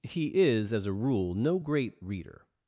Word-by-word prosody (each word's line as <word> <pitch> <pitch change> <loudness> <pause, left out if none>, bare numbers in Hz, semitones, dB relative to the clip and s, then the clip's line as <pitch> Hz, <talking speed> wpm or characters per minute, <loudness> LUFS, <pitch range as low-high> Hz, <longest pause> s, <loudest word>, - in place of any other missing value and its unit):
He 165 +3 0
is 110 - +3
as 105 -3 -1
a 100 - -1
rule 100 -5 -1
no 155 - +1
great 145 - -2
reader. 95 -2 -10
110 Hz, 180 wpm, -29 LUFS, 100-150 Hz, -, is